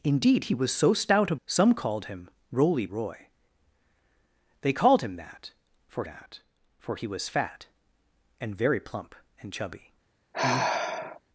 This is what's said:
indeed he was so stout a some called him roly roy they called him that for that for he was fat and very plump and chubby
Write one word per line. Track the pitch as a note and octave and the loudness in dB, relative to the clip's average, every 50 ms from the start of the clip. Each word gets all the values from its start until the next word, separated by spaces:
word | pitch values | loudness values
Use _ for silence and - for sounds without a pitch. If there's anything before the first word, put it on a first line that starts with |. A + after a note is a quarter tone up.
| - | 2
indeed | D3+ C#3+ C3+ - B3+ C4+ A3+ - | 2 2 4 6 4 4 4 2
he | - - | 0 0
was | A#2+ C3 B2 - | 0 0 -2 0
so | - D3+ D3+ - | 4 4 4 4
stout | - - - G3 G#3 G#3 - | 2 2 2 4 4 4 2
a | E3+ C3+ _ | -2 -6 _
some | - - - F#3+ A#3+ A#3 | -2 2 6 6 6 6
called | - - A#2 G#2+ A2 G2 | 4 0 -4 -4 -4 -6
him | - G2+ F2+ F2 - _ _ _ _ | -10 -12 -12 -14 -16 _ _ _ _
roly | - A#2+ C#3+ E3+ F3 C3 G2+ | 2 2 4 4 4 0 -2
roy | F2 F#2+ A2 A2+ F#2 D#2+ - - _ _ _ _ _ _ _ _ _ _ _ _ _ _ _ _ _ _ _ _ _ _ _ _ _ _ _ | -2 -4 -6 -6 -6 -8 -12 -20 _ _ _ _ _ _ _ _ _ _ _ _ _ _ _ _ _ _ _ _ _ _ _ _ _ _ _
they | - C#3 C3+ | -2 -2 0
called | - F3 B3 C#4 - | 4 6 6 6 6
him | - G#2 F#2 | 2 -4 -8
that | E2+ D#2+ D#2 - - - - _ _ _ _ _ _ _ _ | -10 -12 -16 -18 -20 -20 -20 _ _ _ _ _ _ _ _
for | - B2+ G#2 | -8 -8 -8
that | D#2+ D#2 - - - - - _ _ _ _ _ _ _ _ | -8 -12 -18 -20 -20 -20 -20 _ _ _ _ _ _ _ _
for | - - G#2+ | -8 -8 -8
he | - - G#2 | -6 -6 -8
was | G2 F2+ - - | -6 -8 -8 -4
fat | - D3+ A#2 - - - - _ _ _ _ _ _ _ _ _ _ _ _ _ _ _ | -2 -2 -4 -4 -8 -18 -20 _ _ _ _ _ _ _ _ _ _ _ _ _ _ _
and | B2 A2 G2+ | -10 -10 -4
very | F#2 A2+ C#3 C#3 G2+ | 0 0 2 2 0
plump | - - - G#2+ F2 - - - _ _ _ - | -4 -8 -10 -10 -10 -10 -20 -20 _ _ _ -16
and | - G2+ | -14 -14
chubby | - - G#2+ F2+ - - - _ _ _ _ _ _ _ _ _ - - - - - - - - - - - - - - - - - - _ _ | -8 -8 -8 -8 -8 -14 -18 _ _ _ _ _ _ _ _ _ -4 -2 0 0 0 0 0 -2 -2 -2 -4 -6 -6 -8 -10 -12 -14 -18 _ _